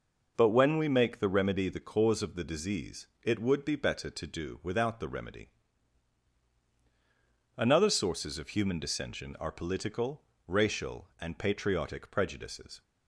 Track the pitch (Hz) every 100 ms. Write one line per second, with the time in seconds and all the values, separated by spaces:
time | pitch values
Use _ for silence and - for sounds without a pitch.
0 | _ _ _ - 113 113 139 160 156 131
1 | 117 - 101 98 98 98 95 82 - 107
2 | 110 104 101 87 85 78 87 104 101 -
3 | - _ 117 110 117 143 147 147 95 76
4 | 73 - 78 82 73 60 87 95 117 110
5 | 76 64 58 53 52 _ _ _ _ _
6 | _ _ _ _ _ _ _ _ _ _
7 | _ _ _ _ _ - 117 156 208 -
8 | 98 80 80 73 73 104 98 85 69 -
9 | 64 - 69 69 80 - 85 92 107 -
10 | 120 151 _ _ - 95 107 - 69 60
11 | - _ 85 82 101 101 104 87 71 69
12 | - - 92 - - - - - _ _